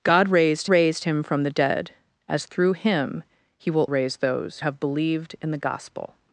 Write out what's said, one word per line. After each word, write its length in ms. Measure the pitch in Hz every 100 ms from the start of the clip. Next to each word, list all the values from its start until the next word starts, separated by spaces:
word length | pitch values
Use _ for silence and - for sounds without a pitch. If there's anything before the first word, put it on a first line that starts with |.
God 260 | - 175 196
raised 400 | 180 160 156 -
raised 380 | 180 165 160
him 180 | 170 151
from 220 | 151 143
the 60 | 143
dead, 420 | 147 135 - 175 _ _ _ -
as 160 | 151
through 280 | - - 180
him 500 | 185 220 175 135 160 - _ _ _
he 140 | -
will 160 | 156
raise 320 | 139 139 131 -
those 440 | 131 127 - -
have 200 | 156 139
believed 560 | 143 143 160 160 160 -
in 80 | 160
the 80 | 151
Gospel. 580 | 139 - - - 50 _ _